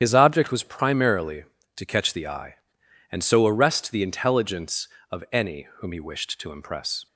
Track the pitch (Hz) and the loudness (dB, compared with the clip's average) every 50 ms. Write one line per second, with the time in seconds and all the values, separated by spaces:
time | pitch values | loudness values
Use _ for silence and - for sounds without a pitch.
0 | 127 113 113 131 139 151 151 165 147 - 127 117 - _ - - 135 135 139 131 | 2 6 8 8 8 8 6 4 0 0 -2 -4 -4 _ -4 0 0 2 2 4
1 | 127 120 104 90 82 78 76 76 71 _ _ _ _ _ _ - 95 - - 107 | 4 4 2 2 0 -4 -8 -10 -12 _ _ _ _ _ _ -12 -10 -2 -2 0
2 | - - - 87 78 73 71 71 - - - _ _ _ _ _ _ _ _ _ | 0 0 -4 -4 -6 -6 -8 -10 -10 -14 -20 _ _ _ _ _ _ _ _ _
3 | _ _ - 92 - - 117 113 113 107 107 110 139 160 - - - - - 107 | _ _ -8 -4 0 4 4 6 6 4 4 4 2 2 2 -2 -6 -4 -2 -2
4 | 98 92 90 - - 127 127 123 110 95 98 87 101 - - - - - - - | -2 -2 -4 -2 0 2 2 2 0 0 -4 -6 -6 -6 -8 -8 -8 -12 -16 -20
5 | _ _ 92 90 87 _ - 120 110 92 76 73 69 - - - - 90 85 85 | _ _ -10 -10 -8 _ -2 -2 -2 -2 -6 -10 -14 -16 -16 -10 -10 -8 -8 -8
6 | 76 78 76 - - - - - - 85 73 73 73 - 85 73 69 - - - | -10 -10 -10 -10 -8 -10 -10 -12 -10 -12 -12 -14 -8 -8 -8 -6 -6 -8 -8 -8
7 | - _ _ | -10 _ _